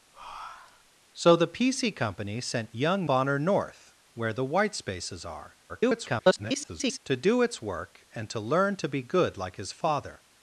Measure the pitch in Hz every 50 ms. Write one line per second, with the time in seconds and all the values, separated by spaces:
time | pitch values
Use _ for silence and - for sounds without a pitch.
0 | _ _ _ - - - - - - - - - - - - - _ _ _ _
1 | _ _ _ - - 175 170 165 170 165 - - 240 262 254 - - 220 165 -
2 | 123 107 92 - 104 101 104 120 - - - 123 110 - - 113 139 160 190 202
3 | 180 143 135 127 135 139 143 139 147 185 202 139 90 - - - - - _ _
4 | _ _ _ 117 113 110 107 123 135 131 151 185 214 208 - - - - 95 90
5 | - - 101 85 - 85 78 76 76 - - _ _ - 90 - 214 254 247 -
6 | - - 127 - - 185 190 - 202 214 262 - - - - - - 247 - -
7 | _ - 135 123 127 190 233 247 240 233 - - 117 104 90 80 90 - _ -
8 | - _ - 117 107 104 - 117 104 113 147 180 196 196 202 185 - 151 139 139
9 | 123 - - 185 151 107 - 101 92 - - - 101 - - - - 160 151 135
10 | - 87 71 - _ _ _ _